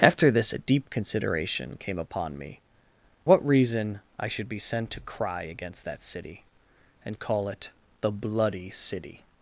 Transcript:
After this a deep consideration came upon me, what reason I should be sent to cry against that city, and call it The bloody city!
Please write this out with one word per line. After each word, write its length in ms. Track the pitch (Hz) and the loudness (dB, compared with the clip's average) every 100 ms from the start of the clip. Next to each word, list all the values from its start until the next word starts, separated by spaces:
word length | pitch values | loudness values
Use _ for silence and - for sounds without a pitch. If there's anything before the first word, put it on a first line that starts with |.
After 280 | 147 - 151 | 6 6 4
this 200 | 110 107 | 6 2
a 60 | - | -2
deep 320 | - 139 - | 0 0 0
consideration 880 | 120 101 110 104 82 90 - 64 - | -6 -2 -2 0 -2 -2 -4 -6 -10
came 200 | - 90 | -6 -6
upon 360 | 80 95 82 | -6 -6 -6
me, 240 | 71 71 71 _ _ _ _ _ _ | -8 -12 -16 _ _ _ _ _ _
what 200 | - 185 | 6 6
reason 560 | 143 139 123 113 107 101 _ - | 8 6 6 2 -2 -6 _ -8
I 100 | 107 | -6
should 200 | - 117 | -6 -6
be 100 | 107 | -4
sent 320 | - 117 113 | -2 -2 -4
to 100 | - | -8
cry 440 | - - 101 90 | -10 -6 -4 -4
against 400 | 82 82 90 85 | -8 -10 -12 -10
that 180 | - 73 | -10 -6
city, 440 | - 87 76 - _ _ _ _ _ _ - | -6 -6 -10 -16 _ _ _ _ _ _ -10
and 140 | 107 | -8
call 280 | - 107 101 | -2 -2 -2
it 220 | 92 - _ _ _ | -6 -12 _ _ _
The 80 | 107 | -4
bloody 600 | 101 107 110 110 92 92 | -2 -2 2 0 0 -8
city! 560 | - - 95 76 - _ _ | -4 -4 -4 -10 -18 _ _